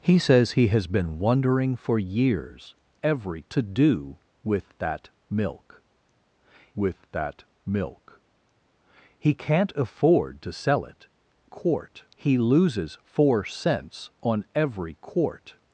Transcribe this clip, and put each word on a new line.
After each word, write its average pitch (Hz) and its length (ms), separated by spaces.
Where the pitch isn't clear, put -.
He 180 160
says 123 340
he 123 160
has 95 200
been 82 320
wondering 131 560
for 117 240
years 95 760
every 104 480
to 147 120
do 135 580
with 104 340
that 82 300
milk 101 540
with 98 360
that 76 320
milk. - 560
He 147 140
can't 170 420
afford 117 680
to 87 100
sell 135 320
it, - 240
quart - 560
he 135 220
loses 120 680
four 131 420
cents - 640
on 110 220
every 101 460
quart! - 560